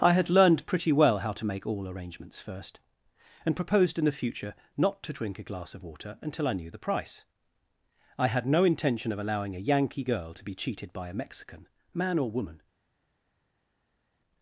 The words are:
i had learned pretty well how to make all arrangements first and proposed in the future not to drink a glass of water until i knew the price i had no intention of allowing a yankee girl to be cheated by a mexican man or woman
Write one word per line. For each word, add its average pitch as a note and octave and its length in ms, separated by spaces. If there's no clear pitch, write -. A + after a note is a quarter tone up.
i F3 100
had F3+ 180
learned F3+ 340
pretty E3+ 260
well C#3 280
how G#2 140
to - 120
make G2 220
all G2+ 200
arrangements F2+ 540
first - 380
and D#3 100
proposed F3+ 440
in D#3 60
the D3+ 60
future A#2 440
not F#3 280
to D3 100
drink G#2 240
a G2+ 60
glass F#2 320
of - 100
water F2 380
until D3 260
i A#2+ 60
knew E2 180
the - 80
price - 460
i B2+ 120
had A#2 180
no D#3 160
intention C3 480
of G2+ 80
allowing G2+ 380
a F#2+ 80
yankee C#3 400
girl F2 300
to - 100
be G2+ 100
cheated - 380
by F2+ 160
a F2+ 40
mexican G2 540
man F3 240
or B2+ 140
woman G2 300